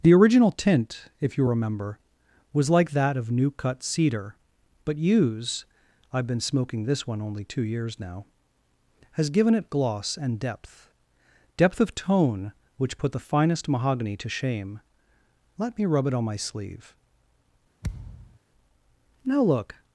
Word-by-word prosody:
The 165 +1 +11
original 225 +2 +8
tint, 155 - 0
if 140 -4 -3
you 140 - +3
remember, 110 -4 -2 0.6
was 145 +1 +2
like 170 -2 +5
that 140 -1 +1
of 115 -2 -5
new 130 +4 +2
cut 130 -2 -5
cedar, 115 - -1 0.5
but 150 -1 -2
use, 150 - +1 0.5
I've 130 -1 -1
been 120 -1 -3
smoking 125 -4 -2
this 140 -1 -1
one 110 -3 -5
only 105 -1 -7
two 125 +5 -4
years 115 0 -5
now, 90 +2 -11 0.9
has 155 -2 0
given 220 +9 +4
it 215 -5 -2
gloss 120 -8 -2
and 120 -6 -3
depth 120 -5 -9 0.7
depth 180 +7 +4
of 225 - +1
tone 120 - +1 0.2
which 130 -1 -3
put 145 -3 -3
the 130 - -5
finest 155 +3 +1
mahogany 125 -6 -1
to 120 - -9
shame. 110 -4 -5 0.8
Let 225 +3 -5
me 210 - 0
rub 150 -7 +2
it 140 - 0
on 120 -2 -1
my 110 -1 -4
sleeve. 100 0 -9 2.3
Now 270 +1 +2
look! 130 - 0
130 Hz, 145 wpm, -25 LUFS, 110-160 Hz, 2.3 s, The